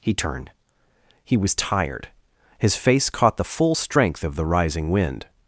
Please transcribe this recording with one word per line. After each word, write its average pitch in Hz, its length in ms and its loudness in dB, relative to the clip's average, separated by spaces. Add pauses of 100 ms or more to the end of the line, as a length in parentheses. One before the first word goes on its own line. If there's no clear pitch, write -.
He 110 140 0
turned. 65 340 -6 (720)
He 127 140 2
was 98 180 0
tired. 80 520 -4 (500)
His 107 180 2
face 131 340 2
caught - 280 2
the 95 80 -2
full 160 300 0
strength 120 500 0
of 73 140 -4
the 80 80 -2
rising 80 440 0
wind. 85 380 -2 (200)